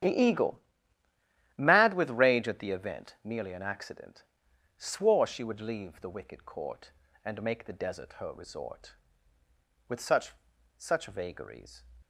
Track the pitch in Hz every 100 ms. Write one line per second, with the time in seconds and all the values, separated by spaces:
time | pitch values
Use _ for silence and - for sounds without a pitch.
0 | 214 - 240 190 101 - _ _ _ _
1 | _ _ _ _ _ - 143 190 220 185
2 | 143 120 131 120 113 104 104 92 98 73
3 | - - 107 113 95 90 98 98 - -
4 | - - _ _ _ _ _ _ - -
5 | 208 202 113 - 113 104 110 110 95 -
6 | 92 95 - - - - 73 - - _
7 | _ _ 107 107 110 117 - 92 - -
8 | 64 - 87 71 87 - 60 - - _
9 | _ _ _ _ _ _ _ _ _ 120
10 | - 143 - - _ _ _ _ - 110
11 | - 101 90 - 52 58 50 - - -